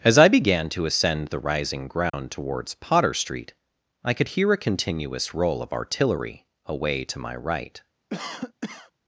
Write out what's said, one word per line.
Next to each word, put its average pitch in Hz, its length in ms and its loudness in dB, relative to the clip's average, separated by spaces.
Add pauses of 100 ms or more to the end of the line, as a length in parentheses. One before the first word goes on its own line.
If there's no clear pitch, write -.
As 117 140 8
I 160 120 12
began 101 400 4
to 82 180 -2
ascend 78 400 0
the 76 100 -6
rising 71 500 -4
ground 71 440 -4
towards 67 420 -6
Potter - 400 2
Street - 400 -6 (500)
I 123 120 0
could 117 140 0
hear 196 220 0
a 202 60 2
continuous 80 760 -4
roll 80 260 0
of 60 100 -8
artillery 62 720 -2 (220)
away 71 400 -2
to - 140 -10
my 62 160 -8
right. 67 480 -6 (1200)